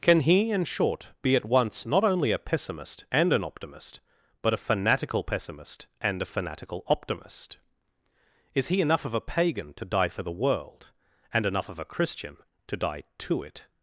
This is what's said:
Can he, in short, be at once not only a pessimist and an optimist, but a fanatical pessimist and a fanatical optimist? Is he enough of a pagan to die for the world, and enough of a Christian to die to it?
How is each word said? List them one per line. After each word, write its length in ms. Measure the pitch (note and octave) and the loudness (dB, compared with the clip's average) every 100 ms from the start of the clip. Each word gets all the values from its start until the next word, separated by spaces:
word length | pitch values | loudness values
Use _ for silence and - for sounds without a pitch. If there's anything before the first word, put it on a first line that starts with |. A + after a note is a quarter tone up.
Can 200 | - E3+ | 6 6
he, 280 | C3+ F#3 A3+ | 6 4 4
in 120 | G3+ | 0
short, 460 | E3 - D3 E2 - - | -2 0 0 0 -10 -4
be 140 | B2+ | 2
at 100 | C3 | 2
once 400 | A2 B2+ A2+ - | 6 4 4 -2
not 180 | A2+ D#3+ | 2 2
only 280 | G#3+ F#3 C3+ | 4 2 2
a 80 | F#2+ | 0
pessimist 640 | - A2+ - D#2+ C#2+ - - | 0 -2 -2 -6 -8 -8 0
and 200 | C#3 F3+ | 2 4
an 120 | B2+ | 2
optimist, 560 | E2 - D#2 - - - _ _ _ _ | 0 -8 -14 -10 -12 -12 _ _ _ _
but 120 | A2+ | 0
a 40 | A2 | 0
fanatical 680 | - G#2 G2+ C3+ C#3+ G#2+ | 0 0 2 2 0 -2
pessimist 600 | - G2+ - D2+ D2 - - _ | -2 -4 -4 -10 -10 -10 -12 _
and 200 | G#2 F#2 | -4 -2
a 40 | |
fanatical 600 | F2+ - F2 D#2 F#2 F2+ - | -4 -4 -6 -8 -10 -10 -2
optimist? 720 | D3+ - F#2 - - - - _ _ _ _ _ _ _ _ _ | -2 0 -6 -6 -10 -10 -14 _ _ _ _ _ _ _ _ _
Is 140 | C#3 B2+ | -4 0
he 120 | F#3+ | 0
enough 240 | D3+ D#3+ | 2 0
of 80 | B2 | 0
a 80 | A2 | -4
pagan 520 | - - F3 A2+ D2+ | -2 0 0 -2 -10
to 100 | - | -12
die 220 | F#2+ G2 F2 | -4 0 0
for 160 | - | -2
the 80 | F2 | -8
world, 560 | F2 C3+ G#2 C#2+ - - _ _ _ _ | -2 0 0 -4 -18 -20 _ _ _ _
and 120 | A2+ | 0
enough 240 | G#2 F#2+ - | 0 0 -4
of 100 | E2 | -10
a 60 | |
Christian 520 | D#2+ - E3+ - D2+ D2+ _ _ - | -8 -4 -2 -4 -10 -16 _ _ -10
to 100 | G2 | -4
die 260 | F2 D2 - - | -4 -6 -14 -14
to 240 | - D3+ | -4 -4
it? 220 | D2 - _ _ | -4 -16 _ _